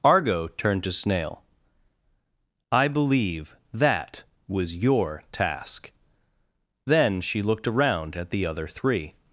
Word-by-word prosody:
Argo 80 -1 +5
turned 100 +2 -1
to 95 - -2
Snail. 90 -1 -1 1.3
"I 135 - +6
believe 135 - 0 0.2
that - - +1 0.2
was 90 -3 -3
your 100 - +1
task." - - -4 1.0
Then 120 - +4
she 105 +4 -2
looked 110 +2 -1
around 110 - +1
at 85 0 -8
the 95 -3 -1
other 80 0 -6
three. 120 - -2
95 Hz, 115 wpm, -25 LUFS, 85-120 Hz, 1.3 s, I